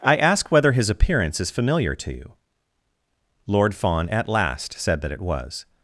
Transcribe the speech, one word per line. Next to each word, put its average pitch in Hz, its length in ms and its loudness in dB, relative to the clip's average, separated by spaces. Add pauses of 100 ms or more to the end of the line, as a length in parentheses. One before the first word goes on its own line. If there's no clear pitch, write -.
I 143 160 4
ask 175 340 0
whether 147 200 6
his 120 180 0
appearance 104 500 0
is 90 120 -4
familiar 120 440 0
to - 180 -10
you?" 64 200 -14 (1120)
Lord 101 280 2
Fawn 85 340 -2
at 110 200 -4
last 98 500 -4
said 76 240 -2
that 73 100 -8
it 69 80 -10
was. 73 460 -8 (180)